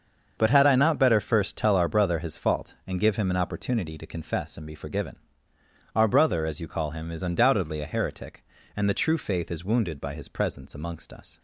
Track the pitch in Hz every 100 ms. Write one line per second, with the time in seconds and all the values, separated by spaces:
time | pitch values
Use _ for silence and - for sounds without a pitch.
0 | _ _ _ _ 110 143 139 127 151 139
1 | 131 110 - 110 95 - 113 95 85 104
2 | 95 85 80 - 113 82 - - - 92
3 | 107 104 95 90 87 82 - 120 80 78
4 | - 82 - 104 76 - 78 78 78 87
5 | 80 - _ _ _ _ _ _ _ 113
6 | 110 123 151 87 80 78 80 - 76 80
7 | 82 82 87 87 127 117 78 78 73 113
8 | 85 - 69 - _ _ _ - 101 98
9 | - 160 - 90 82 82 87 120 90 71
10 | 73 73 73 - 98 - 67 - 85 82
11 | - - - -